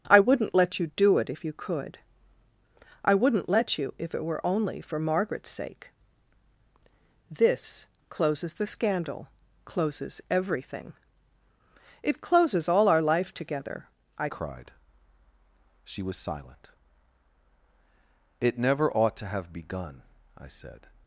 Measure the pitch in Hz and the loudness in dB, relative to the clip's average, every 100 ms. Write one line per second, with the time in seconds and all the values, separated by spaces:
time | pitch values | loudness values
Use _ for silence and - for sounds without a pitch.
0 | - 202 202 262 226 185 180 - 165 - | 8 8 8 4 4 4 2 0 -4 2
1 | 202 165 113 - 160 - - 156 123 - | 4 4 0 -6 -8 -8 -6 -6 -6 -14
2 | _ _ _ _ _ _ _ _ - - | _ _ _ _ _ _ _ _ -20 -4
3 | - 196 254 226 - 202 247 - 135 - | 2 4 4 2 2 0 2 -2 -4 -6
4 | 170 - 160 156 175 202 202 151 - 156 | -6 -4 -4 -2 0 0 -2 -6 -6 -4
5 | 156 160 208 - - - - - - _ | 0 0 0 -6 -8 -10 -10 -10 -20 _
6 | _ _ _ _ _ _ _ _ _ _ | _ _ _ _ _ _ _ _ _ _
7 | _ _ _ 151 220 127 - - - _ | _ _ _ 2 2 2 -6 -10 -14 _
8 | _ - 156 151 165 - 208 - 214 185 | _ -2 0 0 -6 -6 -6 -2 0 0
9 | 156 117 139 _ _ _ - - 156 - | -4 -8 -14 _ _ _ -8 -2 -2 -4
10 | 135 - _ 185 190 139 - 92 - - | -8 -10 _ -2 -2 -6 -6 -14 -14 -20
11 | _ _ _ _ _ _ _ _ - - | _ _ _ _ _ _ _ _ -20 -6
12 | - - - 349 330 180 156 180 214 160 | -4 -4 2 4 4 2 2 4 6 4
13 | 156 165 180 - 160 143 - - - _ | 4 0 -2 -8 -8 -6 -6 -12 -14 _
14 | _ - 151 - 76 64 60 _ _ _ | _ -8 -8 -6 -10 -10 -18 _ _ _
15 | _ _ _ _ _ _ _ _ - - | _ _ _ _ _ _ _ _ -12 -8
16 | 92 92 - 76 64 - - _ _ _ | -6 -6 -6 -6 -10 -20 -20 _ _ _
17 | _ _ _ _ _ _ _ _ _ _ | _ _ _ _ _ _ _ _ _ _
18 | _ _ _ _ 123 120 123 139 147 110 | _ _ _ _ 0 2 0 2 2 4
19 | 113 - 98 101 87 85 78 92 85 65 | 2 0 -6 -6 -6 -14 -8 -8 -8 -14
20 | - _ _ - 69 - 67 57 - _ | -20 _ _ -20 -14 -14 -14 -20 -20 _